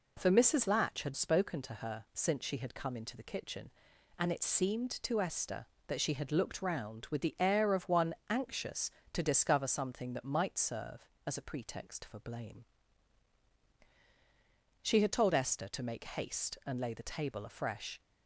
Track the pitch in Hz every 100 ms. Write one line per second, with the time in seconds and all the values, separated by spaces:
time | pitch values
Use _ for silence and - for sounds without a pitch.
0 | _ - 185 202 247 277 208 170 160 -
1 | 139 135 - 160 202 151 - 110 113 110
2 | - - - 143 - 127 123 - 135 120
3 | 113 120 - - - - 117 _ _ _
4 | _ - 175 170 - - 190 220 247 -
5 | - 226 175 - - 104 - _ - 131
6 | - 135 135 151 - - 185 156 107 113
7 | - 147 165 - 185 208 214 190 - 175
8 | 165 - - 233 262 - - - - _
9 | - - 151 139 - 143 135 - 131 -
10 | 127 123 135 147 190 - - 110 113 -
11 | - _ - 135 - 143 110 120 - -
12 | - 107 120 117 110 107 113 _ _ _
13 | _ _ _ _ _ _ _ _ - _
14 | _ _ _ _ _ _ _ _ - 220
15 | 214 - 208 156 127 - 101 - 123 117
16 | - - - - - - - 123 123 117
17 | - - 147 104 107 - 127 104 - -
18 | _ _